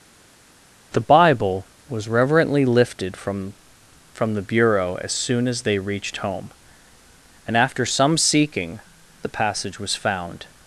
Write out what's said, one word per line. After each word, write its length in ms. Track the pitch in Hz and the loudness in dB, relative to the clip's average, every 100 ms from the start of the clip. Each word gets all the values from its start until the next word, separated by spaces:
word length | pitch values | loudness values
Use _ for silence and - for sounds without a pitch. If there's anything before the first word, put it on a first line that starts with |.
| _ _ _ _ _ _ _ _ _ | _ _ _ _ _ _ _ _ _
The 80 | 120 | -2
Bible 640 | 117 151 170 120 101 95 - _ - | 6 6 6 4 0 -2 -8 _ -10
was 180 | 113 107 | -8 0
reverently 600 | 113 131 160 147 143 131 | 0 4 2 2 2 4
lifted 500 | 120 123 - 95 - | 4 2 0 -10 -8
from 380 | - 101 95 - _ _ _ - _ | -8 -6 -8 -14 _ _ _ -20 _
from 220 | - 113 | -6 -2
the 80 | 107 | -2
bureau 560 | 95 113 117 101 90 92 | -2 2 4 2 0 -4
as 100 | - | -6
soon 380 | - - 123 123 | -6 -2 0 0
as 140 | 120 | -2
they 160 | 107 101 | -2 -2
reached 400 | 98 101 - - | -2 -6 -8 -8
home, 320 | 104 90 104 - - - - - _ - - - - | -6 -6 -12 -20 -20 -20 -20 -20 _ -20 -20 -16 -2
and 100 | 113 | 2
after 300 | 131 - 120 | 2 0 -2
some 320 | - 139 160 | 2 2 2
seeking, 600 | - 151 147 101 85 107 - - - - | 2 2 0 -2 -8 -10 -16 -20 -20 -12
the 60 | - | -10
passage 520 | - 110 98 101 - | -2 -2 -2 -8 -10
was 140 | 98 | -8
found. 540 | - 110 95 87 - - - | -4 -2 -4 -8 -14 -18 -20